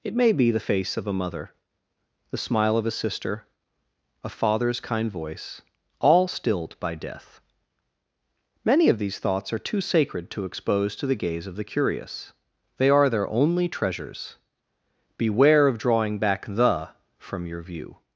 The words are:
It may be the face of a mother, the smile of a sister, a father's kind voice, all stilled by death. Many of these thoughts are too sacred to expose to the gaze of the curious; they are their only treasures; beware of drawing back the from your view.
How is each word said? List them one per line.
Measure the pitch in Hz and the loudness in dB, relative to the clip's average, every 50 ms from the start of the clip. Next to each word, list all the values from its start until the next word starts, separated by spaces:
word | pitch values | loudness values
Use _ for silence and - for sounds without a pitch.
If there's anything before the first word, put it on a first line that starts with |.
| _ | _
It | 196 202 | -4 0
may | 247 247 233 | 2 4 4
be | 202 139 127 120 | 4 6 4 4
the | 110 107 - | 4 2 0
face | - 104 95 95 - - | 2 0 0 0 -2 -6
of | 113 98 | -4 -4
a | 104 95 | -2 -2
mother, | 95 92 87 87 78 78 - _ _ _ _ _ _ _ _ _ _ _ _ _ _ _ _ | -2 -2 -4 -4 -8 -10 -10 _ _ _ _ _ _ _ _ _ _ _ _ _ _ _ _
the | - | -8
smile | 117 - - 120 110 107 110 110 | -8 -4 0 0 2 2 2 2
of | 113 107 | 2 0
a | 113 | -2
sister, | 107 - - 107 - - - 101 104 110 _ _ _ _ _ _ _ _ _ _ _ _ _ _ _ _ - | -4 -2 -4 -4 -4 -4 -6 -6 -6 -6 _ _ _ _ _ _ _ _ _ _ _ _ _ _ _ _ -10
a | 117 | -10
father's | - - 120 107 107 110 120 120 120 - | -4 0 0 2 2 2 0 0 -2 -4
kind | - - 120 110 113 110 | -4 -2 -2 0 0 -2
voice, | 101 87 80 78 80 - - - - - _ _ _ _ _ _ _ _ | -4 -6 -6 -6 -8 -10 -12 -16 -16 -18 _ _ _ _ _ _ _ _
all | - 139 165 180 185 180 | 4 6 6 6 4 0
stilled | - - - 123 104 90 82 - - _ | -4 -4 -2 0 0 0 -2 -8 -10 _
by | - 85 85 | -6 -6 -6
death. | 78 - 76 - - - - - _ _ _ _ _ _ _ _ _ _ _ _ _ _ _ _ _ _ _ _ _ _ _ _ _ _ | -6 -8 -10 -10 -12 -16 -20 -20 _ _ _ _ _ _ _ _ _ _ _ _ _ _ _ _ _ _ _ _ _ _ _ _ _ _
Many | 208 262 330 339 254 | 2 4 6 6 4
of | 123 104 | 4 2
these | 104 98 - - | 0 -4 -4 -2
thoughts | - 110 95 98 - - | -2 0 0 0 -2 -4
are | 117 110 | -6 -6
too | - - - 202 | -4 -4 -4 -4
sacred | 185 - - 170 147 - - 90 85 - | -2 2 2 2 2 2 -2 -8 -8 -6
to | - 110 95 | -8 -6 -6
expose | 92 - - _ 113 104 101 101 104 - | -6 -8 -6 _ 0 0 2 0 -2 -2
to | - - 131 | -4 -2 -2
the | 135 | -2
gaze | 101 - 87 82 85 85 | -2 -2 -4 -4 -4 -6
of | 98 87 | -8 -8
the | 101 104 | -8 -8
curious; | - - 151 143 117 82 60 - - - - - - _ _ _ _ _ _ _ _ _ | -4 -2 -2 0 0 -2 -4 -8 -10 -14 -14 -14 -16 _ _ _ _ _ _ _ _ _
they | _ 131 139 | _ 2 4
are | 143 143 143 135 | 6 6 4 4
their | 117 107 101 - | 2 0 -2 0
only | - 117 139 165 175 180 175 175 | 2 2 2 2 2 0 -2 -2
treasures; | - - 110 95 90 - - - - - - - - _ _ _ _ _ _ _ _ _ _ _ _ _ _ _ _ | -2 -4 -4 -4 -4 -6 -10 -12 -12 -14 -16 -16 -18 _ _ _ _ _ _ _ _ _ _ _ _ _ _ _ _
beware | - 117 110 104 110 135 151 156 151 143 | -2 -2 0 4 4 6 6 6 6 4
of | 139 120 110 | 4 2 0
drawing | - 123 117 113 110 107 107 101 | 0 2 2 2 2 0 0 0
back | 110 101 98 - - | 0 0 0 0 -4
the | 104 98 107 123 120 92 78 80 - _ _ _ _ _ | -6 0 2 2 2 2 0 -4 -10 _ _ _ _ _
from | _ - - - 90 87 | _ -12 -8 -8 -6 -6
your | 85 85 85 | -6 -8 -8
view. | 85 90 87 80 58 50 80 _ _ _ _ | -8 -8 -8 -8 -10 -10 -14 _ _ _ _